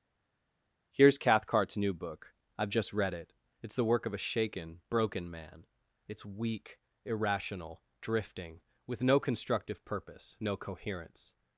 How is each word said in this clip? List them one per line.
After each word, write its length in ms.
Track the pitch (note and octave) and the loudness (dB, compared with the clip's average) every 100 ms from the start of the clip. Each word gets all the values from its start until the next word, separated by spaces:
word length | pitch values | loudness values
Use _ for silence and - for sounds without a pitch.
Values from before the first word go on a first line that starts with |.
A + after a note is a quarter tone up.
| _ _ _ _ _ _ _ _ _ | _ _ _ _ _ _ _ _ _
Here's 220 | - C#3 - | 8 8 8
Cathcart's 640 | B2+ A2 - A2 F#2+ G#2+ | 4 4 6 2 2 0
new 160 | G2+ | 0
book. 400 | E2+ F2 D#2 - _ _ - | 0 -6 -10 -16 _ _ -6
I've 140 | G#2 | 0
just 240 | A2 - | 0 0
read 180 | G#2 G2 | 0 -2
it. 200 | F2 E2 _ _ _ | -2 -12 _ _ _
It's 140 | A2+ | -6
the 100 | - | 0
work 220 | A2+ A#2 A2 | 2 2 0
of 80 | |
a 80 | G2 | -4
shaken, 560 | - A#2 A2 F#2 E2 E2 _ | -2 0 0 -2 -10 -14 _
broken 400 | A#2 A2 F#2 F2 | 0 2 -2 -6
man. 360 | E2 D#2+ E2 - _ _ _ - | -8 -12 -18 -20 _ _ _ -14
It's 180 | G#2+ | -12
weak, 540 | G#2+ G2+ A2+ A2+ - - _ _ | -10 -4 -4 -4 -8 -20 _ _
irrational, 800 | A#2 A2 G#2+ G2 - G2 E2 E2 _ _ | -6 -2 0 0 -4 -8 -10 -14 _ _
drifting, 600 | - A2+ G2+ - E2+ E2 _ _ - | -2 -2 -2 -12 -12 -14 _ _ -10
with 160 | B2 | -2
no 160 | B2+ C#3 | 4 4
constructive 680 | C#3+ A#2 - A2 - G2+ | 2 -4 -2 -2 -2 -10
purpose, 500 | - G2+ - D2+ - - | -6 -8 -8 -16 -18 -6
no 160 | G#2+ G2 | -4 -4
coherence. 760 | - F2+ A2 F#2 E2 - - _ _ | -6 -8 -6 -8 -10 -16 -20 _ _